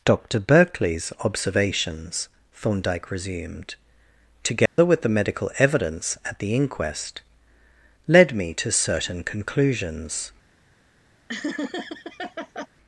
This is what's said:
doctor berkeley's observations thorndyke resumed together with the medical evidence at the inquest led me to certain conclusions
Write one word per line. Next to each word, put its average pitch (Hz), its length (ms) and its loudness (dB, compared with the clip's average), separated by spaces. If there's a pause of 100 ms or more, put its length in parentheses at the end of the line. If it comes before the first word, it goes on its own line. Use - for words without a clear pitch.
doctor - 360 2
berkeley's 104 800 2
observations 92 1080 -2 (280)
thorndyke 95 560 -2
resumed 85 640 -8 (680)
together 117 420 4
with 175 200 4
the 117 80 2
medical 101 480 0
evidence 123 680 0
at - 140 -10
the 104 160 -2
inquest - 680 -4 (880)
led 165 260 8
me 87 200 -4
to - 180 -4
certain 87 520 -2
conclusions 101 1080 -2 (2500)